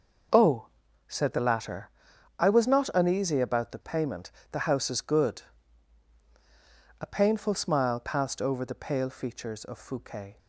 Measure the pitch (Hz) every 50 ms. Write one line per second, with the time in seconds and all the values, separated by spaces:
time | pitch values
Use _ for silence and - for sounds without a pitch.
0 | _ _ _ _ _ _ - 226 226 170 131 113 - _ _ _ _ _ _ _
1 | _ _ - - 151 127 - 127 120 123 117 113 - - 95 92 101 - _ _
2 | _ _ - _ _ _ _ - 170 196 202 233 220 247 269 277 269 - - 180
3 | 175 175 180 196 196 170 156 135 127 113 120 120 120 - - 110 _ - - 160
4 | 156 139 104 85 - - _ - - _ - 147 - 170 143 135 - - 131 -
5 | - - 151 156 147 117 - - - _ _ _ _ _ _ _ _ _ _ _
6 | _ _ _ _ _ _ _ _ _ _ _ _ _ _ - - _ _ - _
7 | - - - - 202 208 220 214 - 214 196 - - - 165 143 131 123 120 120
8 | - - - 143 139 131 - - 107 135 135 127 127 - 120 - - - 151 131
9 | 131 131 - - - 120 - - - 117 110 104 - - 120 - - - 131 120
10 | - - - 107 101 98 107 - _